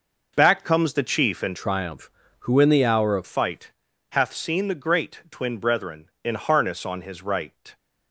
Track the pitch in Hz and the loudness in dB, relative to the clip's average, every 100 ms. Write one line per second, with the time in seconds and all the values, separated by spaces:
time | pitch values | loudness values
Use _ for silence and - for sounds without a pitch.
0 | _ _ _ - 156 196 - 165 165 - | _ _ _ 4 4 4 2 2 2 -2
1 | 123 - 123 90 98 90 104 95 90 78 | -2 0 -2 -2 -6 -4 -4 -2 -4 -10
2 | - _ _ _ - 127 147 147 123 113 | -20 _ _ _ 0 4 4 4 4 2
3 | 107 101 - - 107 - - _ _ _ | 2 0 -2 -4 -4 -6 -18 _ _ _
4 | _ 139 127 - - 165 202 165 160 170 | _ -2 -2 -4 -4 -2 -2 -4 -2 -2
5 | 110 - _ - 123 117 117 117 92 78 | -2 -14 _ -6 -6 -2 0 0 -2 -12
6 | 80 _ 117 110 - 156 107 82 98 92 | -18 _ -6 -6 0 2 2 -4 -8 -8
7 | 90 87 95 95 78 _ - - _ _ | -10 -10 -4 -4 -4 _ -20 -20 _ _
8 | _ | _